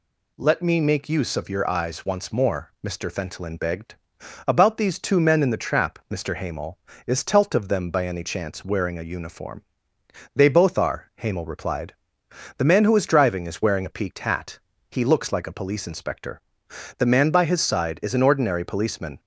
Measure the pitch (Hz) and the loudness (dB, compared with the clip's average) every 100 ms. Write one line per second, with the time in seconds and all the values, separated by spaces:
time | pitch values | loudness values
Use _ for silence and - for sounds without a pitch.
0 | _ _ _ - 135 165 175 170 151 151 | _ _ _ -2 0 2 0 2 2 0
1 | - 156 120 - 87 98 - 90 82 82 | 0 -2 0 -4 -4 -2 0 -2 -4 -6
2 | - 92 - 113 131 76 - _ 101 - | -6 -6 -4 0 0 0 -8 _ -10 -6
3 | 90 - 92 - 85 82 82 92 - - | -6 -4 -6 -8 -10 -4 -4 -4 -8 -20
4 | _ _ - - - 123 208 220 208 180 | _ _ -20 -6 0 4 4 4 -2 -2
5 | - 190 160 160 135 110 - 139 82 - | 0 2 4 4 2 0 -2 -2 -2 -6
6 | _ 92 - 85 92 78 76 - _ - | _ -8 -6 -6 -6 -6 -10 -12 _ -14
7 | - 127 - 202 202 120 98 98 90 92 | -4 -4 2 2 4 -2 0 -2 0 -2
8 | 90 87 85 98 80 - 95 98 90 85 | -2 -6 -6 -6 -8 -10 -4 -2 -2 -4
9 | 82 87 82 - - - _ _ _ _ | -8 -8 -10 -10 -12 -12 _ _ _ _
10 | _ - - - 143 139 185 - 80 73 | _ -20 -8 4 6 6 4 2 0 -2
11 | _ _ 113 92 80 76 85 73 82 _ | _ _ -4 -4 -6 -6 -4 -4 -8 _
12 | _ _ _ - - - 139 190 214 220 | _ _ _ -20 -20 0 4 6 6 4
13 | - 156 131 95 85 - 107 98 92 - | 4 6 6 2 -6 0 0 2 -2 -6
14 | 95 - 113 90 - - _ _ _ - | -6 -4 -4 -4 -4 -20 _ _ _ -2
15 | 120 156 - 92 92 - 95 104 - - | 2 2 2 -4 -4 -8 -6 -6 -8 -8
16 | - - - - _ _ _ - - - | -8 -8 -10 -12 _ _ _ -18 -18 -2
17 | 123 123 151 175 160 175 - 92 82 82 | 2 4 4 2 2 0 0 -2 -2 -4
18 | 104 127 131 143 113 87 87 101 110 - | -4 2 4 4 0 -2 -4 -4 -4 -4
19 | 80 69 | -10 -10